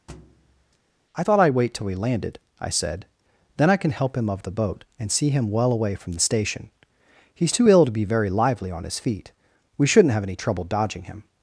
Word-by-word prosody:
"I - - -3
thought 210 -2 +3
I'd 160 -7 +6
wait 120 -2 0
till 105 - -7
we 95 -2 -5
landed," 110 -1 -4 0.2
I - - -7
said; - - -2 0.5
"then 150 +6 +4
I 200 - +5
can 160 -5 -2
help 130 0 -4
him 110 -4 -2
of 100 -1 -6
the 95 - -10
boat 105 0 -4 0.2
and 105 -3 -6
see 150 -1 +2
him 135 -7 -1
well 120 +4 +1
away 110 -4 -2
from 90 - -11
the 85 - -11
station. 105 +1 0 0.6
He's 170 -3 -1
too 240 -3 +4
ill 185 -5 +9
to 125 - -4
be 110 0 -2
very 105 0 -1
lively 100 -1 -1
on 85 - -10
his - - -6
feet. - - -6 0.4
We 145 - +2
shouldn't 150 - +6
have 110 -2 -2
any 95 -2 -8
trouble 90 -1 -4
dodging 100 -1 -4
him." 105 +3 -16
110 Hz, 220 wpm, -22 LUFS, 100-135 Hz, 0.6 s, ill